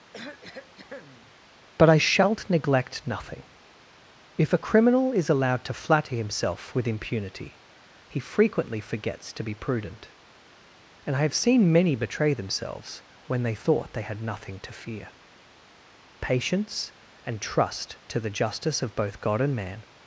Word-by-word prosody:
But 160 - +9
I 160 - +10
shalt 195 +8 +4
neglect 140 -7 +1
nothing: - - -8 0.9
if 160 0 +1
a 175 - +3
criminal 245 +4 +5
is 185 - 0
allowed 130 -4 +2
to - - -5
flatter 150 -5 +1
himself 110 -2 -4
with 125 -1 -2
impunity, 110 -3 -6 0.5
he 145 - -6
frequently 165 - +1
forgets 105 +1 -7
to - - -8
be 110 -1 -6
prudent, 110 -2 -6 0.9
and 140 -3 -2
I 145 - +1
have 155 -2 +1
seen 240 -9 +5
many 165 -4 +5
betray 145 +6 0
themselves 95 -7 -6 0.2
when 125 -1 -2
they 115 -3 -2
thought 150 +9 -1
they 110 - -4
had 110 +1 -9
nothing 105 -3 -8
to - - -13
fear. 105 -4 -12 1.1
Patience, 180 +12 -2 0.3
and 115 -4 -7
trust - - -2
to 120 - -3
the 110 - -4
justice 115 +9 -2
of 115 -5 -5
both 105 -1 -4
God 105 +2 0
and 135 -1 +1
man." 100 +1 -9
125 Hz, 140 wpm, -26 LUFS, 110-160 Hz, 1.1 s, I